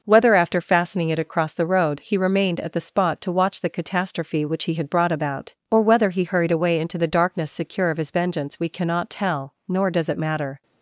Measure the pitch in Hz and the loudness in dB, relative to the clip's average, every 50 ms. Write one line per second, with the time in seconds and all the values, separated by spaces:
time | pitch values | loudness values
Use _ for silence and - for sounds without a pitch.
0 | _ 202 208 226 220 240 214 180 175 - - 175 - - 185 175 175 - - 185 | _ 6 6 6 8 8 6 6 4 2 0 -4 0 2 2 2 2 0 -2 -2
1 | 170 160 160 160 156 _ - 170 160 160 - - 165 165 185 185 175 151 147 139 | 0 0 0 -2 -4 _ -2 -2 -2 -2 -2 -2 0 2 2 2 2 2 0 -4
2 | - - 208 190 185 185 190 196 196 185 170 165 - 165 - 170 - - _ 202 | -4 -2 0 0 2 2 2 2 2 2 0 -2 -6 -4 -4 -4 -6 -2 _ 0
3 | 190 170 156 _ - 190 175 185 185 190 - - - 170 - - 160 - - 180 | 0 0 -2 _ -6 -2 0 2 0 0 0 -4 -6 -4 -4 -4 -8 -2 -2 -2
4 | 185 185 - - 160 - - 151 151 147 160 156 - - 160 160 156 143 - 175 | -2 -2 -6 -8 -6 -2 -2 -2 0 0 -2 -2 -2 -4 -2 -2 -4 -2 0 0
5 | 170 170 165 147 151 143 139 135 - - _ _ _ _ 220 220 214 214 226 233 | 0 0 0 -2 -2 -4 -4 -6 -10 -14 _ _ _ _ 2 2 4 4 4 4
6 | 214 190 170 190 180 - 190 180 170 165 170 160 175 175 170 160 160 170 - 165 | 4 0 0 -2 -2 0 0 0 2 2 0 0 2 0 0 0 -2 -4 -2 -2
7 | 165 160 - 170 170 180 _ 180 156 151 - - 165 _ - - 185 170 156 165 | -2 0 2 0 0 0 _ -4 -6 -6 -6 -8 -8 _ -4 -2 -2 0 0 -2
8 | 156 - - 180 175 180 165 165 139 143 - _ 170 165 - - 180 170 170 175 | -4 -2 -2 -2 -2 0 -2 -4 -6 -6 -6 _ -6 -6 -4 -4 -2 -2 -2 -2
9 | 170 - - - 208 190 160 139 135 143 _ _ _ - 180 185 196 190 170 175 | -4 -6 -6 -4 -2 -2 -2 -4 -6 -10 _ _ _ -4 -2 0 0 0 0 0
10 | 160 175 156 - 156 156 156 151 147 135 143 - _ _ _ _ | -2 -2 -2 -2 -2 -4 -2 -4 -4 -6 -8 -12 _ _ _ _